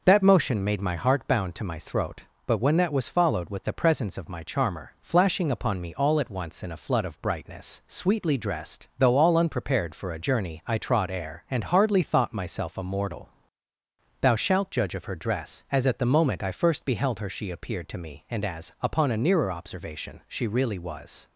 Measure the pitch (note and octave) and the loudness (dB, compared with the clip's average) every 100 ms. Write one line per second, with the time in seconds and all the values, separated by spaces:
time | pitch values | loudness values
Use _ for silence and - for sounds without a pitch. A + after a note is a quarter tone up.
0 | - G3+ F#3+ F#3+ - A2+ G2 G#2 F#2+ E2+ | 6 6 8 6 4 0 2 0 0 0
1 | B2+ C3+ - A#2+ F#2 - G2+ D#2+ - A#2 | 2 2 2 0 0 -4 -6 -6 -4 -2
2 | E2 - - _ - G#2+ B2+ D#3+ F3 C#3+ | -2 -6 -18 _ -2 0 4 2 2 0
3 | - - E3+ G#2 E2+ G2+ - - E3 D#3 | 0 2 2 2 -2 -4 -4 0 2 2
4 | G#2 F#2+ E2 E2+ E2+ D3 A#2 E2 - _ | -2 -6 -8 -8 -6 -2 0 -2 -12 _
5 | - E3+ F#3+ - E3 A#2+ A#2 F#2+ F2 - | 2 4 4 2 0 0 0 -2 -4 0
6 | C#3 D#3 - F#2+ E2 - F2+ D#2+ - A#2+ | 2 2 0 -4 -6 -6 -8 -10 -2 -2
7 | F#2 - G#2+ E2 - A#1+ - - _ - | -2 -4 -4 -4 -6 -8 -6 -6 _ 0
8 | F3+ A3 E3 C3+ G#2+ D#2+ D#2 - - - | 2 2 0 0 0 -4 -4 -8 -12 2
9 | B2+ B2+ E3+ E3 E3+ - - B2+ E2+ - | 4 6 4 4 2 -2 0 -2 -2 -6
10 | F#2 D#2+ G#2 B2+ F2+ D#2 - A#2 - A#2 | -8 -4 0 0 -2 -8 -4 -4 2 0
11 | F#2 F#2 D#2 D#2+ _ B2 - F3+ G#3+ G3+ | 0 -4 -6 -12 _ -4 2 2 4 2
12 | - C#3+ A#2 G#2+ F2+ - E2+ - F#2 G2 | 2 2 2 -2 -4 -4 -4 -4 -4 -2
13 | G2 C2+ - _ _ _ _ _ _ _ | -2 -4 -14 _ _ _ _ _ _ _
14 | _ _ C3+ A2+ - F#3+ F#3+ - F#2+ F#2+ | _ _ 2 2 2 2 2 0 0 -2
15 | - F2 A2+ F#2 D#2+ - _ C#3 B2+ - | -6 -6 -2 -4 -4 -8 _ 0 2 2
16 | A#2+ D3 D3+ F2+ F#2+ - E3+ D#3 - G2+ | 2 4 2 0 -4 2 2 2 -2 -2
17 | C#3 A2 G2+ - G2 E2+ - G2+ E2+ F#2+ | -2 -2 -6 -6 -6 -6 -6 -6 -6 -8
18 | E2 D2 _ A2+ G2 E2 - _ - - | -8 -12 _ -4 -4 -6 -10 _ -2 0
19 | C#3+ A2 C#3 F#3+ G#2 E2+ - F2+ E2+ D#2 | 0 2 2 2 0 -4 -8 -10 -8 -8
20 | - - _ - A#2 A2+ C3 F#2+ E2+ D2+ | -10 -12 _ -4 -2 0 -2 -4 -6 -8
21 | - - - | -6 -8 -6